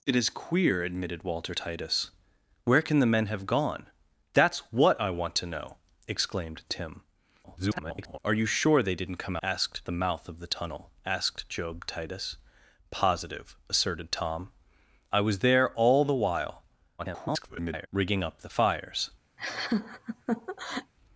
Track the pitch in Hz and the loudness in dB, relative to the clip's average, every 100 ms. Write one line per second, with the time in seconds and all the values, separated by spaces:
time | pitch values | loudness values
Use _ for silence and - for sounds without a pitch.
0 | - 123 113 - - 175 165 92 90 90 | 2 2 2 -4 -2 2 4 2 -2 -4
1 | 90 87 92 82 80 87 85 82 80 - | -4 -4 -4 -4 -4 -6 -6 -6 -4 -4
2 | - _ _ _ _ _ - 135 - 151 | -4 _ _ _ _ _ 4 4 4 4
3 | 120 110 104 107 95 131 143 - - _ | 4 4 2 -4 0 0 0 -4 -12 _
4 | _ _ _ - 170 - - 113 170 - | _ _ _ 4 4 2 -4 6 6 6
5 | 104 87 85 - 87 78 - - _ _ | 0 0 -2 -2 -4 -6 -8 -14 _ _
6 | - 110 - 98 82 80 _ - 82 82 | -8 -4 -2 -2 -4 -10 _ -6 -6 -10
7 | _ _ _ _ - - 95 - 78 - | _ _ _ _ -20 -4 -2 -2 -6 -10
8 | - - - 110 113 - 156 151 98 90 | -10 -6 0 2 2 2 4 4 4 -2
9 | 90 87 - 85 95 90 - - - 87 | -4 -6 -4 -4 -2 -2 -4 -6 -6 -2
10 | 92 82 - 82 85 - 85 71 - _ | 0 -2 -8 -12 -8 -6 -6 -8 -14 _
11 | - 92 - - - - 85 85 - - | -6 -2 -4 -6 -8 -6 -6 -6 -8 -8
12 | 82 95 - - - _ _ _ _ - | -8 -8 -10 -12 -20 _ _ _ _ 2
13 | 95 87 82 76 - - _ - 98 82 | 2 2 -4 -10 -12 -20 _ 0 0 -2
14 | 82 - 82 80 95 _ _ _ _ _ | -6 -4 -2 -4 -8 _ _ _ _ _
15 | _ 104 104 98 127 127 131 - 117 135 | _ 2 2 4 4 6 4 4 6 6
16 | 143 135 98 82 73 - _ _ _ - | 4 2 2 0 -4 -8 _ _ _ -8
17 | 87 87 - 156 - - 82 82 - 98 | -8 -6 -4 -4 -6 -6 -4 -6 -2 0
18 | 95 98 82 - 85 - 110 85 - - | 2 2 0 -6 -4 2 4 2 -4 -6
19 | - - _ _ - - - 220 - - | -8 -10 _ _ -8 -6 -2 -2 -2 -14
20 | - - - 226 - 403 - 262 - _ | -14 -10 -4 -4 -4 -10 -8 -8 -10 _
21 | _ | _